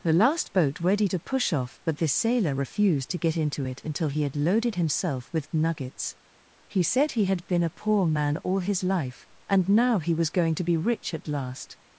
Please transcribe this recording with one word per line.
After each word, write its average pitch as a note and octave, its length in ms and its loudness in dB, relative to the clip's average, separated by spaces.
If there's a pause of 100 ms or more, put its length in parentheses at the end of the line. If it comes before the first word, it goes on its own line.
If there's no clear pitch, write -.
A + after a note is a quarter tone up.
The E3 100 2
last B3 380 2
boat D3 300 2
ready G3 280 2
to F3 100 -2
push - 340 -2
off, B2+ 320 -2
but D#3 120 0
this D#3+ 160 0
sailor A3 420 0
refused C#3+ 560 0
to F3+ 80 -4
get D#3+ 180 0
into D3 300 -2
it C3 180 -6
until D#3 260 -2
he D3 120 0
had C#3+ 140 -2
loaded G#3 400 0
himself D#3+ 580 -2
with D#3 200 -4
nuggets. D#3 600 -2 (540)
He F#3 160 0
said D4 280 0
he A3 120 0
had F#3 240 0
been F3 160 2
a D#3+ 60 0
poor G#3 360 0
man D3+ 320 0
all F#3 220 -2
his F#3 240 -2
life, E3+ 420 -2 (220)
and F#3+ 200 2
now A3+ 300 4
he D#3+ 160 0
was D#3+ 160 0
going E3 240 2
to E3 100 -2
be E3+ 120 2
rich G3 380 -2
at D3+ 120 -8
last. C3 540 -6 (180)